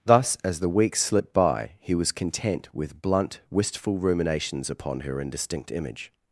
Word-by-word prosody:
Thus, 120 +1 +7
as 90 -4 -1
the 90 -1 +1
weeks 105 +5 +4
slipped - - +3
by, - - +3
he 95 - -3
was 85 -1 +3
content - - -3
with 75 -1 -7
blunt, 95 +3 0
wistful 100 0 0
ruminations 85 -7 0
upon 70 -2 -6
her 70 0 -5
indistinct 70 -1 -5
image. - - -7
90 Hz, 160 wpm, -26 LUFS, 75-95 Hz, -, Thus